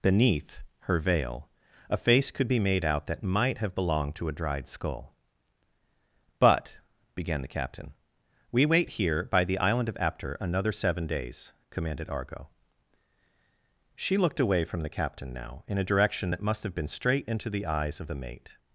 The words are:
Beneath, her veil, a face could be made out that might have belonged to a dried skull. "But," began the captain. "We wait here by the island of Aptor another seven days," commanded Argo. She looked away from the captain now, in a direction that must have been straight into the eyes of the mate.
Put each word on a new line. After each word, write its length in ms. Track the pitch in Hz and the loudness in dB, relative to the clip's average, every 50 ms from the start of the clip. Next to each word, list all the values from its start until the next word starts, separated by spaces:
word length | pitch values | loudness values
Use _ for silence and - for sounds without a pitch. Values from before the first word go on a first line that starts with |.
Beneath, 600 | - 95 95 104 123 123 85 71 - - - - - - _ _ - | 4 6 6 6 6 6 4 2 -2 -8 -14 -14 -14 -16 _ _ -2
her 140 | - 90 82 | 0 0 0
veil, 480 | 76 92 87 78 65 60 60 62 - _ _ _ _ _ _ - - - | 2 2 2 2 0 -2 -6 -10 -12 _ _ _ _ _ _ -20 -4 -4
a 80 | 104 - | -4 0
face 320 | - 120 120 135 139 - | 4 4 6 6 4 0
could 160 | - - 135 113 | 0 -2 0 2
be 120 | 127 117 | 2 2
made 260 | 101 98 95 92 82 | 4 2 2 2 2
out 200 | 78 76 73 - | 2 0 0 -2
that 160 | - 82 - | -4 -6 -4
might 360 | - 95 92 101 120 131 - - | -2 0 0 2 0 0 -2 -2
have 160 | 113 95 - | -6 -4 -2
belonged 420 | 95 92 85 78 78 73 71 71 | -2 0 2 2 2 0 -2 -4
to 140 | - 87 80 | -4 -4 -4
a 40 | 73 | -4
dried 320 | 71 82 76 71 71 69 | -2 -2 -2 -2 -4 -6
skull. 480 | - - - - 80 65 55 - - _ _ _ _ _ _ _ _ _ _ _ _ _ _ _ _ _ _ _ _ _ _ _ _ _ _ | -8 -10 -6 -4 -6 -6 -6 -10 -16 _ _ _ _ _ _ _ _ _ _ _ _ _ _ _ _ _ _ _ _ _ _ _ _ _ _
"But," 380 | 127 117 78 - - - - - _ _ _ _ _ _ _ | 6 6 6 6 0 -12 -20 -20 _ _ _ _ _ _ _
began 260 | - 82 87 80 71 | -6 -4 -2 -4 -4
the 120 | 65 - - | -4 -4 -4
captain. 380 | 76 65 - - - 53 64 - _ _ _ _ _ _ _ _ _ _ _ | -4 -4 -4 -6 -12 -14 -14 -14 _ _ _ _ _ _ _ _ _ _ _
"We 140 | - 123 143 | 2 2 4
wait 360 | 151 165 170 170 - - - | 4 4 2 0 -2 -2 0
here 240 | 101 82 78 78 92 | 0 2 2 0 -2
by 200 | - - 92 90 | 0 2 2 2
the 140 | 90 92 - | 2 0 0
island 320 | - 98 113 127 120 110 | 2 0 2 0 -2 -2
of 80 | 101 - | -2 0
Aptor 400 | 87 80 - - - 67 73 - | -2 -2 -2 -2 -8 -8 -6 -4
another 320 | 101 87 87 95 95 107 | -4 -2 0 0 0 -2
seven 340 | 101 - - 95 82 87 85 | -2 0 0 0 0 0 -2
days," 460 | 78 82 71 62 62 64 - - - _ _ _ _ | -2 -2 -4 -4 -6 -10 -12 -14 -14 _ _ _ _
commanded 380 | - - 82 80 76 71 80 - | -6 -4 -4 -4 -4 -6 -6 -6
Argo. 400 | 78 67 69 - - - - - _ _ _ _ _ _ _ _ _ _ _ _ _ _ _ _ _ _ _ _ _ _ _ _ _ _ _ _ _ | -6 -6 -6 -8 -12 -14 -14 -16 _ _ _ _ _ _ _ _ _ _ _ _ _ _ _ _ _ _ _ _ _ _ _ _ _ _ _ _ _
She 220 | - - - 190 | -10 -2 0 2
looked 240 | 202 185 160 - - | 2 2 2 4 2
away 240 | 131 101 95 87 82 | 2 4 4 2 2
from 180 | - - 85 78 | 0 -2 -4 -4
the 120 | 78 - | -4 -2
captain 380 | - 82 69 - - - 65 62 | -2 -4 -4 -4 -8 -10 -8 -8
now, 300 | 62 58 58 62 - - - | -8 -8 -10 -12 -14 -8 -4
in 80 | 101 | -2
a 140 | 98 95 - | -2 2 2
direction 420 | 101 98 101 104 - - - 90 | 4 4 4 4 2 -2 -2 -2
that 120 | 90 - | -2 0
must 200 | 104 104 110 - | 0 -2 -2 -2
have 140 | - 101 87 | -4 -6 -4
been 120 | 85 76 73 | -4 -4 -4
straight 380 | - - - 123 131 143 - | -6 -2 0 0 0 0 -2
into 240 | - 113 107 - 113 | -4 -6 -4 -4 -4
the 160 | 101 101 101 | -4 -4 -2
eyes 340 | 82 78 76 76 76 76 - | -2 -2 0 -2 -2 -4 -6
of 80 | 82 | -8
the 100 | 76 78 | -8 -6
mate. 420 | 67 65 60 62 - _ - - _ _ _ | -8 -8 -10 -12 -14 _ -20 -20 _ _ _